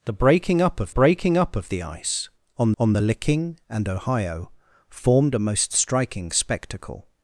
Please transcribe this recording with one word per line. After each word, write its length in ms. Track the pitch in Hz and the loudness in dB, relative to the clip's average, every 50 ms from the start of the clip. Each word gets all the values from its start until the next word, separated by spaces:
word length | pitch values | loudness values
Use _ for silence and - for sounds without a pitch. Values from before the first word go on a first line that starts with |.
| _ | _
The 80 | - 107 | -8 -2
breaking 500 | - 127 131 156 185 - - 180 170 180 | 4 4 6 6 4 4 2 2 2 2
up 160 | 175 - - | 0 0 -2
of 160 | 104 - | -6 -2
breaking 500 | - 123 131 151 185 - - 185 170 175 | 2 4 4 4 4 4 2 2 2 2
up 160 | 175 - - | 0 0 -2
of 160 | 107 - - | -6 -4 -4
the 120 | 95 90 | -6 -6
ice, 460 | 85 - - - - - - - - - _ _ _ _ _ - | -6 -8 -10 -10 -8 -6 -6 -6 -8 -12 _ _ _ _ _ 0
on 160 | 120 113 107 - | 0 0 2 2
on 160 | 117 110 104 | 2 2 2
the 80 | 104 | 2
Licking 580 | 104 107 110 - - - 151 156 165 170 165 _ _ _ | 2 0 -2 -2 0 0 0 0 -2 -6 -10 _ _ _
and 200 | 113 107 101 98 | -6 -4 -4 -4
Ohio, 640 | 92 92 - 131 131 117 101 85 82 82 92 - - - _ _ _ _ _ _ | -6 -4 -4 -2 -2 -2 -2 -4 -6 -8 -10 -12 -16 -20 _ _ _ _ _ _
formed 460 | - - - 127 123 131 143 147 127 | -20 -2 2 4 4 4 4 2 0
a 40 | 107 | 0
most 340 | 104 107 104 - - - - | 0 0 0 -2 -2 -2 -2
striking 580 | - - - 127 127 127 - - 101 87 82 | -4 -2 0 -2 -2 -2 -4 -6 -10 -8 -4
spectacle. 720 | - - - - 117 - - - - 92 - - - 98 - _ _ _ | -4 -4 -2 -2 -4 -6 -6 -12 -12 -12 -12 -12 -14 -14 -16 _ _ _